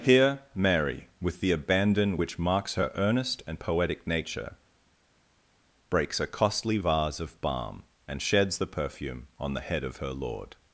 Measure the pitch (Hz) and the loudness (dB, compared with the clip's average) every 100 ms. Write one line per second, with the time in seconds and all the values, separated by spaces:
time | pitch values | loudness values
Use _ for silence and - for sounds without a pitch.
0 | 131 127 135 139 - 98 95 85 73 65 | 8 6 6 2 -8 2 4 4 2 -2
1 | - _ 87 - 95 82 71 92 104 101 | -12 _ -4 0 2 2 2 2 4 4
2 | 101 85 82 - 85 95 - - 71 - | 2 0 -2 0 0 0 0 -2 -2 0
3 | 101 123 127 - - 80 - 85 87 80 | 0 0 -2 -6 -8 -8 -2 0 0 -2
4 | - 82 78 - - - _ _ _ _ | -2 -2 -2 -8 -8 -14 _ _ _ _
5 | _ _ _ _ _ _ _ _ _ 87 | _ _ _ _ _ _ _ _ _ 0
6 | 73 - 76 - 107 - 113 110 87 78 | 0 -2 -6 0 0 0 -2 0 0 0
7 | 78 71 78 - 73 64 53 50 - _ | 0 -4 -10 -6 -4 -4 -6 -12 -20 _
8 | - 71 - 101 98 - 87 - 69 - | -12 -8 2 2 2 0 -4 -2 -4 -4
9 | 69 62 60 _ 69 67 - 80 65 - | -8 -8 -14 _ -4 -4 -4 -4 -4 -6
10 | 67 67 64 52 50 - _ | -8 -6 -6 -8 -10 -18 _